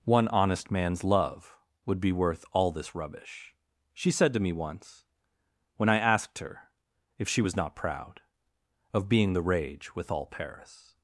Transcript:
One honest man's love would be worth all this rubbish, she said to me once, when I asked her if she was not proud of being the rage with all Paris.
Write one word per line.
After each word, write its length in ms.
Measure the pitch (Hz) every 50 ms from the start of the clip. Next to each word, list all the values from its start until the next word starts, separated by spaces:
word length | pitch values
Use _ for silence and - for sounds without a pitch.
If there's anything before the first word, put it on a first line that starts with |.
| _
One 240 | 113 117 120 113 110
honest 420 | 117 101 98 98 92 - - -
man's 320 | 98 95 90 87 87 87 -
love 560 | 95 101 98 85 69 - - - - - _ _ _ _ _ _
would 140 | - 98 92
be 120 | 95 95
worth 320 | 90 90 90 85 82 - - - -
all 180 | 92 95 90
this 240 | 82 78 73 - -
rubbish, 600 | 85 78 73 73 - - - - - - - _ _ _ _ _ _ _ _ _
she 160 | - - 185
said 240 | - - 175 147 120
to 60 | 110
me 120 | 98 90
once, 540 | 85 82 80 76 73 - - - - - _ _ _ _ _ _ _ _ _ _ _ _ _ _ _
when 120 | - - 110
I 100 | 110 107
asked 400 | 110 117 110 104 - - _ -
her 300 | - - - - - _ _ _ _ _ _ _ _ _ _ -
if 100 | 107 -
she 140 | - 127
was 120 | 107 92 85
not 220 | 98 82 73 _
proud 460 | - - 85 73 67 - - - - _ _ _ _ _ _ _ _ _ _ _ _ _ _ -
of 160 | 107 98 98
being 240 | 117 110 104 98 92
the 80 | 90
rage 520 | 85 90 90 85 76 65 71 73 - - -
with 140 | 87 82 -
all 140 | - 76 67
Paris. 720 | _ - - 80 71 - - - - - - - _ _ _